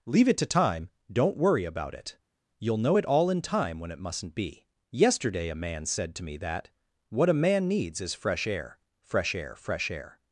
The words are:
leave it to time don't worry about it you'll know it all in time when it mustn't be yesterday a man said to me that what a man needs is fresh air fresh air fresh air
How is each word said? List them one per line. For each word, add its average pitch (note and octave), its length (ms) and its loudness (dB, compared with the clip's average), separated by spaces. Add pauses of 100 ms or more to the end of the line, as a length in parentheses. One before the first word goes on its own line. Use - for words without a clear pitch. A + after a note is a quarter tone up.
leave F#3+ 200 6
it D3+ 120 4
to D#3 80 0
time F2+ 420 0 (240)
don't C3 240 2
worry C#3+ 300 2
about D#2+ 280 -6
it - 220 -14 (440)
you'll A2 160 0
know B2+ 220 4
it G#3 100 2
all D#3+ 240 4
in F3+ 120 0
time G2 360 -2
when E2+ 140 -8
it D2+ 80 -10
mustn't E2+ 340 -8
be F#2+ 320 -6 (240)
yesterday A#2 600 2
a D#2 40 -6
man D#2+ 320 -6
said E2 300 -4
to F2 80 -8
me D2+ 140 -6
that E2 320 -6 (400)
what C#3+ 200 4
a E3+ 40 4
man F3+ 340 2
needs F3+ 320 -2
is F2+ 140 -6
fresh F#2+ 340 -2
air E2 320 -6 (200)
fresh - 340 -2
air D2 220 -8
fresh - 340 -4
air D2+ 280 -12 (120)